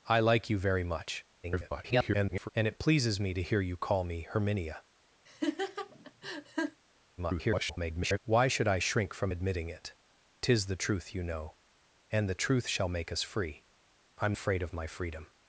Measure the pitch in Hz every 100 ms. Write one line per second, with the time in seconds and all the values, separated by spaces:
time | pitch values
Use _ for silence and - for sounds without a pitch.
0 | - 113 113 117 - 104 95 95 87 80
1 | - - - _ 87 90 87 - - 123
2 | - 101 101 95 - - 110 - 156 156
3 | 120 98 98 92 85 110 92 90 - 98
4 | 87 82 80 110 101 104 78 - _ _
5 | _ _ - - 311 - 392 - 392 -
6 | - _ - 330 - - 320 - _ _
7 | _ - 85 87 - 95 - - 85 82
8 | 90 101 - 113 135 - 107 95 - 120
9 | 98 - 101 87 95 87 82 78 - -
10 | _ _ _ _ - 117 98 92 - 101
11 | - 92 85 80 80 - _ _ _ _
12 | _ 110 101 92 - 131 - - 92 87
13 | 82 - - 113 85 71 _ _ _ _
14 | _ - 104 101 - 92 85 82 80 -
15 | 87 78 80 _